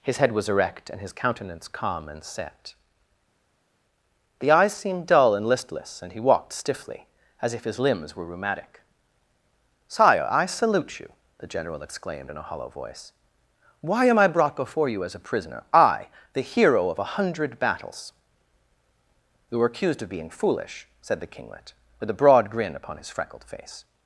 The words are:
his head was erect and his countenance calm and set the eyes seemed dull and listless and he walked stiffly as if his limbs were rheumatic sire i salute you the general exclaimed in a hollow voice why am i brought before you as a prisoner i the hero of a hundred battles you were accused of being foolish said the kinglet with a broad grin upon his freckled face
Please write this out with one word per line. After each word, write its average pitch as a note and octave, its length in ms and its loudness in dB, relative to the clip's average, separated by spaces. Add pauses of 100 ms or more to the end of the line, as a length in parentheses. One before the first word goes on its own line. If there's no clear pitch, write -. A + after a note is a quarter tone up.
his C3 160 -2
head C3+ 140 4
was G#2+ 180 -2
erect G2 400 0
and - 100 -12
his G2+ 140 -12
countenance G2+ 540 -6
calm E2+ 420 -6
and D#2 140 -14
set - 500 -14 (1700)
the C3 100 0
eyes F#3+ 240 6
seemed F3+ 320 -6
dull C3+ 280 6
and G2+ 120 -2
listless - 560 -4
and F2+ 100 -14
he A2 80 -12
walked A#2 320 2
stiffly - 560 -8 (340)
as A#2+ 120 -2
if A2+ 100 -12
his G#2+ 140 -6
limbs G#2+ 380 0
were E2+ 100 -10
rheumatic F2+ 560 -8 (1040)
sire A2+ 420 4
i D3+ 160 2
salute G3+ 540 -2
you G1+ 120 -18 (260)
the - 80 -14
general E2 360 -8
exclaimed D2 500 -12
in D2+ 80 -12
a D2+ 40 -12
hollow C#2 280 -10
voice B1+ 440 -14 (680)
why G#3+ 240 0
am A#3 140 6
i G3+ 80 8
brought D#3 280 2
before D3 340 -2
you G2+ 140 -2
as F2+ 120 -8
a F2+ 40 -14
prisoner D#2 440 -6 (100)
i C#3 340 6 (260)
the C3+ 80 -2
hero B2 480 4
of E2 100 -4
a G2 40 -2
hundred D3+ 560 -4
battles - 540 -4 (1400)
you A#2 100 -2
were A#2 80 4
accused C#3+ 340 -2
of G#2 80 -8
being D#2+ 200 -8
foolish - 580 -4 (140)
said F#2+ 180 -4
the E2+ 80 -10
kinglet - 460 -18 (260)
with G#2+ 100 -6
a A2 40 -4
broad B2+ 360 6
grin G#2 260 -6
upon D2+ 220 -12
his - 120 -18
freckled - 340 -10
face - 420 -18 (200)